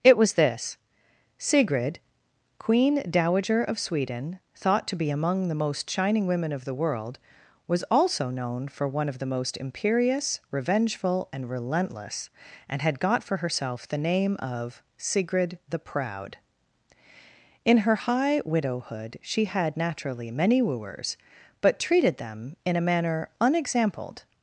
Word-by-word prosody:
It 255 -1 +11
was 220 -3 +5
this: - - +2 0.6
Sigrid, 200 - +2 0.6
queen 265 +6 +3
dowager 185 +6 +3
of 230 - -2
Sweden, 145 0 -3 0.2
thought 195 +3 +1
to 200 - -2
be 160 -4 -1
among 175 +6 0
the 160 - -2
most 150 -2 -2
shining 200 +2 +1
women 175 -3 0
of 135 -3 -6
the 135 - -4
world, 130 -5 -3 0.5
was 175 0 0
also 255 - +3
known 125 +1 -5
for 140 0 -3
one 150 +2 -2
of 130 -3 -6
the 135 - -4
most 130 -1 -2
imperious, 240 - +1
revengeful, 185 - 0
and 130 -2 -7
relentless, 125 - -4 0.4
and 140 +1 -4
had 155 -3 +1
got 210 +10 +2
for 195 - -2
herself 135 -9 -3
the 150 - -3
name 185 +6 +1
of 120 -1 -7 0.2
Sigrid 180 -2 0
the 165 - -3
Proud. 120 -11 -6 1.3
In 235 0 +7
her 220 0 +3
high 270 +6 +1
widowhood 125 -7 -4
she 220 - 0
had 180 -6 -1
naturally 140 -8 -4
many 205 - +4
wooers; - - -3 0.4
but - - +4
treated 350 +1 +4
them 115 +6 -10
in 180 -1 +1
a 170 0 +1
manner 170 -2 0
unexampled. 245 - +1
170 Hz, 140 wpm, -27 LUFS, 135-210 Hz, 1.3 s, It